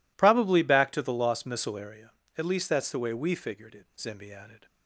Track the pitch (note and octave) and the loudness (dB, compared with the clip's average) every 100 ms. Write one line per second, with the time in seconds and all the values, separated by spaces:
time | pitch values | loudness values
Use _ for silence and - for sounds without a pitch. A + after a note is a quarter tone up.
0 | _ - G3 A#3 G3+ F3+ C#3 C3+ C#3 - | _ 4 6 6 4 2 6 4 4 -2
1 | C3+ A#2+ A#2+ A#2 B2+ A#2+ - G#2 G#2 G#2+ | -4 -2 -2 -2 -6 -8 -6 -8 -12 -18
2 | A2+ _ _ - E3+ F#3 - D3 - C3 | -20 _ _ -8 -4 -4 -2 -2 -2 -4
3 | A#2 A#2 D#3+ F3 - G2+ A2 G#2 _ - | -4 -2 -4 -4 -6 -10 -16 -20 _ -12
4 | A#2 G2+ G2+ G2+ G#2 G#2+ _ _ | -12 -12 -16 -18 -20 -20 _ _